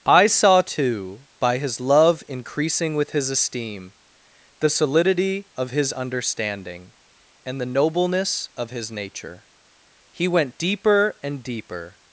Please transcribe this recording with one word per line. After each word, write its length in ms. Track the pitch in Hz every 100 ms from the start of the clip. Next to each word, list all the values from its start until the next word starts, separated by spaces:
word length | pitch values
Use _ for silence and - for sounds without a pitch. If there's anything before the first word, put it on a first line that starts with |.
I 200 | - 160
saw, 360 | 202 - 202 185
too, 640 | 180 - 131 110 92 104 139 _
by 180 | 123 127
his 220 | 143 113
love 420 | 127 143 160 160 -
increasing 640 | 131 120 - 156 - 165
with 160 | 151 147
his 200 | 151 135
esteem, 640 | 135 - 123 113 101 92 _ _ _ _ _ _ _
the 80 | 151
solidity 840 | - 143 151 175 180 190 196 196 -
of 160 | 127
his 200 | 143 135
understanding, 1000 | 131 127 123 - - 107 101 92 87 92 _ _ _ _ _
and 160 | 127 135
the 60 | 127
nobleness 840 | 127 156 160 180 180 190 - - -
of 140 | 117
his 220 | 123 110
nature. 560 | 107 98 - 78 92 _ _ _ _ _ _ _
He 160 | - 175
went 300 | 175 139 -
deeper 580 | 175 202 220 208 208 -
and 220 | 143 143
deeper 560 | 123 117 - 90 85 - _